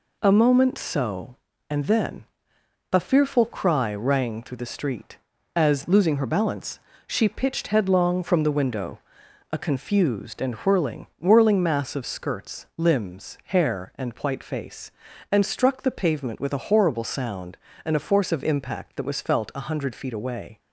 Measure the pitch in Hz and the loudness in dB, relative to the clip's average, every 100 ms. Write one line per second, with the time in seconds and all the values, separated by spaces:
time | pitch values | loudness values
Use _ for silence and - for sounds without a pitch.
0 | _ _ 202 208 240 247 262 - - 160 | _ _ 4 6 6 6 4 0 -6 -2
1 | 117 92 101 123 _ _ _ 147 143 220 | -2 -4 -8 -16 _ _ _ -4 2 0
2 | 165 - - _ _ _ _ _ _ 185 | 0 -6 -18 _ _ _ _ _ _ -2
3 | - 269 277 - 233 - 185 147 113 104 | 4 2 4 2 0 0 0 2 0 -2
4 | 120 139 123 110 - 117 123 - 143 123 | 0 0 0 -4 -8 -10 -10 -6 -6 -6
5 | - - _ _ _ 170 156 143 - 196 | -10 -20 _ _ _ 2 2 2 4 4
6 | 175 143 131 165 214 104 - - _ _ | 4 0 0 0 0 -4 -8 -14 _ _
7 | - - 208 - 262 - - 220 190 185 | -10 0 0 0 -4 -4 0 0 2 2
8 | 175 180 175 165 151 147 131 110 85 - | 2 0 0 2 2 0 0 -2 -6 -10
9 | _ _ - _ _ 156 - - - 202 | _ _ -20 _ _ -6 -2 -2 0 2
10 | 165 107 - - 127 113 196 196 135 104 | 2 0 -6 -6 -6 -2 0 0 0 -6
11 | - _ 175 226 220 196 175 143 143 143 | -16 _ 4 6 6 4 2 0 -2 -6
12 | - - 151 104 - - - - 170 139 | -8 -8 -6 -6 -8 -18 -16 0 2 2
13 | 95 92 - - - 185 147 98 92 - | -2 -10 -18 -20 -2 0 2 -2 -8 -8
14 | 127 - 139 135 - 123 87 - - _ | -8 -4 -4 -4 -6 -8 -8 -14 -18 _
15 | - - - 208 196 - 254 254 - - | -20 -20 0 0 0 2 0 2 -6 0
16 | 170 151 135 - 139 139 - 220 185 117 | -2 0 -6 -4 -4 -4 2 2 4 0
17 | 113 - 123 98 90 - _ - - 156 | -6 -4 -4 -4 -8 -14 _ -10 -2 -2
18 | - 202 190 147 - 143 123 95 - - | 2 0 0 -2 0 -2 -2 -8 -8 -8
19 | 131 139 - 135 107 139 131 156 135 - | -6 -6 -2 -2 -2 -10 -6 -4 -4 -6
20 | 131 110 123 120 82 - _ | -8 -6 -6 -8 -10 -18 _